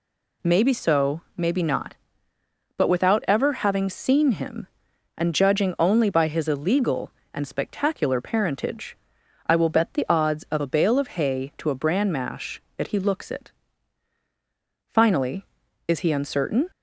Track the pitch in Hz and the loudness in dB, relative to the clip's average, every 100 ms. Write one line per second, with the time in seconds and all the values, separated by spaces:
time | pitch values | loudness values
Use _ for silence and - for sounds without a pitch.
0 | _ _ _ _ 170 175 233 240 - 147 | _ _ _ _ 0 2 2 0 2 2
1 | 139 160 _ - 170 175 165 135 - - | 2 -2 _ -4 -2 0 0 -2 -4 -18
2 | _ _ _ _ _ _ _ - - 175 | _ _ _ _ _ _ _ -4 0 2
3 | 185 208 - 214 285 262 208 196 196 - | 2 2 2 2 2 0 -2 0 -4 -4
4 | - 277 294 156 - - - _ _ _ | 0 2 2 0 -4 -8 -12 _ _ _
5 | _ - 170 160 196 202 190 - 175 220 | _ -4 -2 2 2 2 -2 0 2 4
6 | 214 170 160 156 151 143 151 277 196 127 | 2 2 2 0 -2 -2 0 0 0 -2
7 | - _ _ - - - 131 - 294 - | -6 _ _ -8 -4 -4 -6 -2 -2 0
8 | 139 127 - 226 196 139 - 113 - - | 0 0 0 -2 0 -2 -4 -6 -14 -18
9 | _ _ _ _ - 165 165 160 170 - | _ _ _ _ 0 2 4 2 0 -4
10 | - 165 156 156 - 151 143 151 185 262 | 0 2 2 -2 -4 -4 0 2 2 2
11 | 269 - 139 131 135 - 151 131 156 185 | -2 -2 -2 -2 -6 -4 -4 -2 0 0
12 | 208 147 123 131 - - _ - 151 202 | 0 -2 -4 -6 -12 -14 _ -8 -4 -2
13 | 190 - - - - _ _ _ _ _ | -2 -4 -6 -10 -12 _ _ _ _ _
14 | _ _ _ _ _ _ _ _ _ - | _ _ _ _ _ _ _ _ _ 4
15 | 226 160 131 180 - _ _ _ - 165 | 4 2 -2 -6 -12 _ _ _ -4 0
16 | 165 143 143 143 135 226 349 _ | 0 0 -2 -2 0 0 -2 _